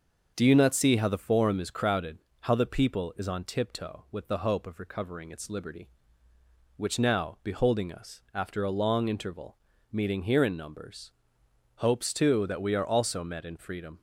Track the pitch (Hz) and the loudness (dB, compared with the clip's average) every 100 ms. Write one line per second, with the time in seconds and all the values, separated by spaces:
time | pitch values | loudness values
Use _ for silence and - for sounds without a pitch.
0 | _ _ _ - 123 139 135 - 139 117 | _ _ _ 2 6 8 6 4 4 4
1 | 107 95 - 113 110 95 85 - 107 98 | 2 -2 2 4 4 2 -4 -2 0 0
2 | 85 82 _ _ - 120 120 - 135 98 | -4 -14 _ _ 0 2 2 2 0 0
3 | 87 - 98 90 87 - 120 - 87 - | -6 -6 -6 -6 -6 -6 -6 -8 -12 -14
4 | _ 101 - 98 101 98 95 87 92 - | _ -10 -6 -2 0 -2 -4 -14 -12 -8
5 | 92 87 82 78 - 104 87 80 - _ | -8 -10 -12 -14 -8 -8 -8 -14 -18 _
6 | _ _ _ _ _ _ _ - 101 - | _ _ _ _ _ _ _ -6 -4 2
7 | 120 104 80 - 104 95 123 110 90 - | 2 2 -2 -8 -8 2 2 2 -2 -10
8 | - - _ 101 92 104 98 98 107 113 | -18 -20 _ -8 -6 -2 -2 0 2 2
9 | 113 107 98 82 - _ _ _ _ 107 | 0 -4 -6 -10 -16 _ _ _ _ -4
10 | 101 98 90 135 123 85 76 76 - - | -2 -2 2 2 2 0 -10 -14 -16 -16
11 | - _ _ _ _ _ _ _ 113 123 | -20 _ _ _ _ _ _ _ 0 0
12 | - - 151 120 98 85 101 101 95 117 | -2 2 4 4 0 -2 0 0 2 2
13 | 120 95 85 85 85 82 - 90 82 85 | 2 -4 -6 -8 -10 -12 -10 -10 -10 -16